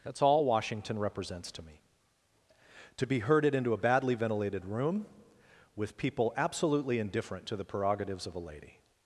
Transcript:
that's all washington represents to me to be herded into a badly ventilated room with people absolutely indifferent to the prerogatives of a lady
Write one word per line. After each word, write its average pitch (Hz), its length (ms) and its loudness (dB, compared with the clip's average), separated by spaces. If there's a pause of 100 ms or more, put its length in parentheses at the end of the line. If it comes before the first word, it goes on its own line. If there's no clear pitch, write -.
that's - 180 -6
all 147 240 6
washington 110 540 0
represents 92 540 -4
to - 80 -14
me 78 200 -20 (1160)
to 123 100 -2
be 131 120 2
herded 143 360 4
into 123 180 2
a 104 40 0
badly 123 380 4
ventilated 104 500 -2
room 143 400 -2 (720)
with 104 220 -6
people 127 380 0
absolutely 147 640 0
indifferent 104 480 -4
to 113 80 -6
the 98 100 -6
prerogatives 98 600 -2
of 87 80 -12
a 90 40 -4
lady 78 400 -14 (260)